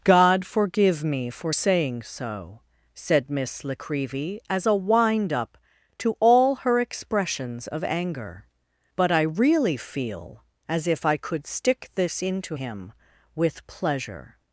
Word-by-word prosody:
'God 185 -1 +7
forgive 195 -5 +2
me 135 -6 -2
for 160 +6 -5
saying 155 - +1
so,' 105 -4 -9 0.3
said 145 -6 +1
Miss 140 -1 -4
La 135 -1 -4
Creevy, 145 +7 -5
as 190 -1 -1
a 215 -2 +5
wind 220 +1 +3
up - - -3 0.4
to 225 -2 -1
all 250 +4 +7
her 245 -2 +2
expressions 170 - -3
of 155 - -6
anger, 130 - -5 0.5
'but 180 -1 +2
I 160 -2 +5
really 230 - +3
feel 120 -3 -8 0.3
as 165 +1 -2
if 165 -1 0
I 150 -1 +3
could 155 -1 -6
stick 255 0 -1
this 180 -2 -1
into 185 -3 -4
him 115 - -8 0.4
with 165 -1 -1
pleasure. 140 -4 -5
165 Hz, 140 wpm, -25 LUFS, 135-195 Hz, 0.5 s, God